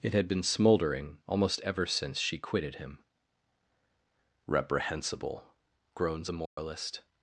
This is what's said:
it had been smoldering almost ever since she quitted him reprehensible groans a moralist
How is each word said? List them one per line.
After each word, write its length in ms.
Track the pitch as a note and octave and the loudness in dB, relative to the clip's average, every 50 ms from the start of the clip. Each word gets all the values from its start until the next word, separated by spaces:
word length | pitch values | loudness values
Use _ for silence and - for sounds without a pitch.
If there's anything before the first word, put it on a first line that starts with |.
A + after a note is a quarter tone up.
it 120 | - A2 F#2 | 0 2 2
had 140 | G#2 F#2+ | 2 2
been 140 | F2+ G2 F#2 | 2 0 0
smoldering 760 | F2+ - - - G#2+ A2 A2 F2+ E2+ D2+ C2+ C2+ C#2+ D2+ D#2+ - _ | 0 0 2 6 8 8 8 8 6 0 0 -2 -4 -8 -12 -16 _
almost 340 | - F#2+ G2+ G2 F#2+ - - | -2 2 2 2 2 0 -2
ever 240 | - F#2+ F2+ - F2 | -4 -4 -2 -2 -2
since 340 | - - - D2+ C#2 C2+ - | 0 -2 -4 -4 -4 -4 -4
she 200 | - - - D#2 | -4 -4 -4 -6
quitted 360 | - - - F#2+ D2+ C#2+ C2+ | -6 -2 -2 -2 -2 -4 -8
him 220 | - C#2 C#2 C#2 - _ _ _ _ _ _ _ _ _ _ _ _ _ _ _ _ _ _ _ _ _ _ _ _ _ _ _ _ _ | -10 -12 -14 -14 -18 _ _ _ _ _ _ _ _ _ _ _ _ _ _ _ _ _ _ _ _ _ _ _ _ _ _ _ _ _
reprehensible 960 | - - C#2 C2+ - C#2+ C#2 - - - - - - - B1+ - C2+ C2+ C#2 - - _ _ _ _ _ _ _ _ _ | 0 0 0 2 2 -2 -2 0 -2 -4 -4 -4 -6 -6 -6 -6 -6 -8 -8 -12 -20 _ _ _ _ _ _ _ _ _
groans 380 | - F2 E2 D#2+ D#2+ E2 F#2 | -2 0 0 0 -4 -6 -6
a 40 | |
moralist 680 | F2 E2 D#2+ - _ D2+ D#2 D#2+ D#2 - - - - - _ _ _ _ | -6 -6 -8 -8 _ -8 -8 -8 -8 -8 -10 -10 -10 -12 _ _ _ _